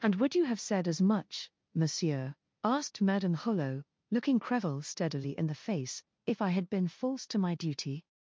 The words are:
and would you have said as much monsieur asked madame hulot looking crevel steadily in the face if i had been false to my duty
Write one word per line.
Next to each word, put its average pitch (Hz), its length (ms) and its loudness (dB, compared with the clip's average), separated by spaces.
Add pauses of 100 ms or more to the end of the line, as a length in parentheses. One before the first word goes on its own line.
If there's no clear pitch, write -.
and 208 120 4
would 254 200 0
you 349 120 4
have 240 140 -2
said 185 280 0
as 165 140 2
much - 500 0 (220)
monsieur 147 600 0 (300)
asked 262 380 0
madame 190 320 2
hulot 147 500 -2 (260)
looking 240 300 2
crevel 185 400 -2
steadily 147 520 -4
in 165 160 -2
the 151 60 -2
face 143 500 -6 (220)
if 233 140 -2
i 196 100 2
had 180 200 0
been 185 180 0
false 254 400 -4
to 226 100 -2
my 180 160 2
duty 156 520 -4 (180)